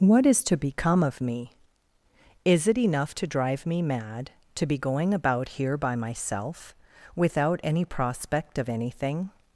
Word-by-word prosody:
What 220 +8 +8
is 265 -5 +7
to 180 - +3
become 165 +5 +2
of 135 -3 -2
me? 120 -1 -5 0.9
Is 175 -1 +5
it 225 - +6
enough 155 - +1
to 190 - -4
drive 135 0 -2
me 170 +1 0
mad 125 -3 -5 0.2
to - - 0
be 145 -2 -1
going 140 +9 0
about 130 -9 +1
here 135 +1 -2
by 130 -4 -1
myself, 115 +4 -6 0.4
without 170 -1 +2
any 160 +3 +1
prospect 150 +3 -4
of 135 - -2
anything? 135 +9 -4
145 Hz, 155 wpm, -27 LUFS, 130-170 Hz, 0.9 s, What